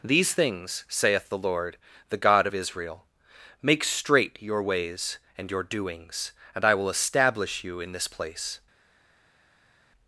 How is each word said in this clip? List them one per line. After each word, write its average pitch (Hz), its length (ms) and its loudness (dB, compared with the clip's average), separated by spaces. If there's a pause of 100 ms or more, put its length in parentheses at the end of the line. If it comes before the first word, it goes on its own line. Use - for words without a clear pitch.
These 156 300 4
things 98 540 -2
saith 101 420 0
the 101 80 -4
Lord, 90 400 -4 (320)
the 107 80 -4
God 101 300 6
of 98 100 -2
Israel, 87 480 -8 (580)
Make 151 220 2
straight - 580 2
your 107 220 -2
ways 90 560 -4 (180)
and 92 140 -10
your 95 120 -2
doings, 87 680 -8 (240)
and 95 80 -2
I 107 120 8
will 98 140 0
establish 113 760 0
you 90 160 -8
in 87 100 -10
this 90 160 -6
place. - 540 -8 (1500)